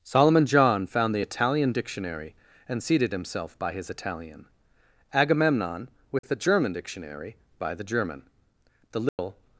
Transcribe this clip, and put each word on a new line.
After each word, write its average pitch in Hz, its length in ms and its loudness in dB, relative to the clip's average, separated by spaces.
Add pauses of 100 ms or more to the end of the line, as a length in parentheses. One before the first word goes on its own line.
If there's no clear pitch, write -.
Solomon 156 440 6
John 120 400 4
found 113 260 0
the 104 80 0
Italian 127 540 0
dictionary, 87 600 -6 (360)
and 117 120 -4
seated 123 320 2
himself 90 460 -8
by 90 140 -4
his 90 180 -10
Italian; 82 560 -10 (680)
Agamemnon, 135 760 2 (220)
with 135 160 -4
the - 80 -2
German 143 400 0
dictionary, 82 640 -12 (200)
by 87 160 -6
the 95 100 -10
German. 92 440 -4 (640)
The 113 80 -4
little 98 380 -6 (220)